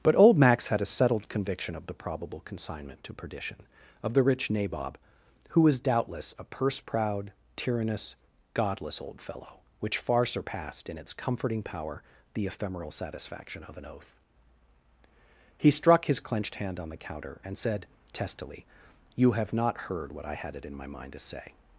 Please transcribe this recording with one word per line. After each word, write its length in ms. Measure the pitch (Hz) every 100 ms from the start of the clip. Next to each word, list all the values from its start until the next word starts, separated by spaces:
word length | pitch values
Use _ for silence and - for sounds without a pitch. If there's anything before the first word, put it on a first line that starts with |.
But 120 | 156
old 220 | 151 214 180
Max 300 | 131 120 -
had 140 | 104
a 40 |
settled 440 | 101 - 123 113 -
conviction 460 | 110 98 92 -
of 100 | 80
the 80 | 85
probable 460 | 87 - 78 80 80
consignment 600 | - 90 - 78 71 67
to 100 | -
perdition 480 | - 85 73 - - - _ - _
of 140 | 110
the 80 | 127
rich 260 | 127 131 -
nabob 480 | 107 98 82 67 - _ _ _ _ -
who 120 | 170
was 180 | 156 131
doubtless 540 | 131 117 - - - -
a 40 |
purse 360 | - - 135 -
proud, 540 | - 113 107 104 101 - _
tyrannous, 600 | - - 120 113 107 - - _ _ _
godless 460 | - 104 95 76 -
old 220 | 69 -
fellow 380 | - - - - _ _
which 180 | 110 -
far 280 | - 120
surpassed, 640 | 123 - - 92 78 - -
in 80 | 80
its 140 | 76
comforting 520 | - - 123 127 110
power, 400 | - 85 78 76 - - _
the 100 | -
ephemeral 460 | 98 - 98 90 78
satisfaction 720 | - 80 - - 87 - -
of 160 | 76 71
an 60 |
oath. 300 | 76 - - _ _ _ _ _ _ _ _ _ _ _ _ _ _ _
He 140 | 151
struck 340 | - 165 165
his 140 | - 139
clenched 360 | - 110 104
hand 240 | - 98 90
on 100 | 80
the 80 | 78
counter, 440 | - 76 71 -
and 140 | 95 95
said, 300 | 120 104 - _ -
testily, 540 | - 98 - 69 - - - - - _
"You 160 | - 123
have 220 | 107 104
not 360 | 113 117 - -
heard 220 | 90 71
what 120 | 73
I 120 | 76
had 200 | 76 78
it 120 | 71 73
in 100 | 71
my 100 | 69
mind 280 | 69 67
to 60 | 62
say! 340 | - 67 - _ _